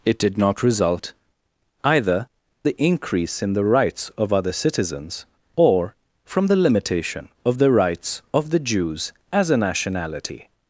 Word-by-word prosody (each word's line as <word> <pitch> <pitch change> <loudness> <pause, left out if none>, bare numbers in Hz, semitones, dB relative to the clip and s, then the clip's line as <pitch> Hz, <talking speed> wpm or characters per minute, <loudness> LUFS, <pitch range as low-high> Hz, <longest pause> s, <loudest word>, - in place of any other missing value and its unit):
It 115 +1 +2
did 105 -1 +1
not 100 +1 +1
result 100 -8 +1 0.7
either - - +2 0.4
the - - 0
increase 145 - -1
in 100 -1 -1
the 100 0 0
rights 125 +5 +2
of 105 -2 -1
other 95 -2 0
citizens, 85 - -3 0.3
or 90 +3 +4 0.3
from 190 +1 0
the 200 - +4
limitation 100 - 0 0.2
of 125 +1 +1
the 140 -1 +6
rights 90 -8 +1
of 150 +2 0
the 170 - +3
Jews 90 - -2 0.2
as 195 -5 +2
a - - +5
nationality. 95 -5 -3
105 Hz, 145 wpm, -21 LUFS, 90-140 Hz, 0.7 s, the